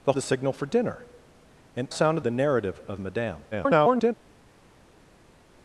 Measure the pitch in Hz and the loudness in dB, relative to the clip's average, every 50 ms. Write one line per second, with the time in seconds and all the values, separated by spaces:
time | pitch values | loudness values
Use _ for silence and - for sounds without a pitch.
0 | _ 139 131 135 - - 147 127 135 135 127 - 143 139 - 240 240 139 - - | _ 0 0 0 0 -2 -2 0 0 -4 -4 -4 -6 -2 -2 -2 -2 -2 -6 -8
1 | - - - - _ - _ - _ - - - - - _ 120 127 - - - | -16 -20 -20 -20 _ -20 _ -20 _ -20 -20 -20 -20 -10 _ -8 -6 -6 -2 2
2 | 170 156 160 160 147 117 117 123 139 147 139 117 104 95 87 - - - 101 92 | 2 2 2 2 -2 -2 0 2 2 2 2 2 0 -2 -6 -6 -10 -12 -10 -8
3 | 95 95 92 113 117 113 82 73 - - 107 104 - 277 214 156 151 147 254 240 | -8 -6 -4 -4 -4 -4 -6 -8 -10 -8 -8 -4 0 4 4 6 6 6 4 4
4 | 226 233 220 - _ - - - _ - _ - _ - _ _ - - - - | 2 0 0 -2 _ -20 -20 -20 _ -20 _ -20 _ -20 _ _ -20 -20 -20 -20
5 | - - - _ - _ _ _ _ _ - - | -20 -20 -20 _ -20 _ _ _ _ _ -20 -20